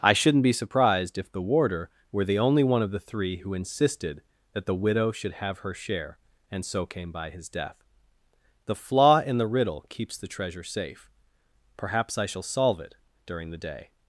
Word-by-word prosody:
I 105 0 +9
shouldn't 140 +6 +6
be 125 -1 +6
surprised 100 -6 +2
if 95 -1 -9
the 95 - -6
warder 95 - +2 0.2
were 100 -1 0
the 100 +1 +2
only 140 +5 +5
one 125 -3 +4
of 105 - 0
the 100 +1 -4
three 95 -5 -5
who 95 +2 -8
insisted 95 +11 -2 0.3
that - - -5
the 95 - 0
widow 105 +3 +2
should 110 - -6
have 100 -2 -6
her - - -7
share, - - -6 0.3
and 95 -2 -6
so 90 -3 -3
came 85 -2 -10
by 80 -2 -8
his 85 -1 -13
death. - - -8 0.8
The - - -2
flaw 145 +4 +7
in 130 -5 -2
the 115 - +2
riddle 115 -10 0
keeps - - -7
the - - -11
treasure - - -7
safe. - - -8 0.7
Perhaps 115 +1 -2
I 105 -3 0
shall 95 -1 -6
solve 125 -8 +2
it - - -15 0.3
during 85 -1 -9
the 85 - -11
day. - - -11
100 Hz, 195 wpm, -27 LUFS, 90-125 Hz, 0.8 s, I